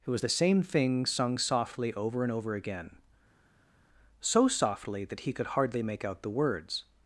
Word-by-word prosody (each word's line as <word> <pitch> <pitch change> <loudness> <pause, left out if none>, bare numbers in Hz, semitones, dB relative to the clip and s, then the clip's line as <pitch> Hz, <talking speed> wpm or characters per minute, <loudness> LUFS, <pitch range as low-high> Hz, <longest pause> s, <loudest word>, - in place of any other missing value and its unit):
It - - -7
was 120 -1 -1
the 120 - -1
same 185 +9 +5
thing 130 -8 +1
sung 125 -1 +1
softly 120 -2 0
over 110 +5 -3
and 125 -1 0
over 110 -1 -4
again, 95 -4 -8 1.2
so 240 +4 +6
softly 100 - -1
that - - -10
he 135 - -3
could 120 +2 -5
hardly 125 -3 +2
make 105 -2 -5
out 95 -2 -6
the 105 - -6
words. 130 - -1
120 Hz, 180 wpm, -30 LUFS, 105-130 Hz, 1.2 s, so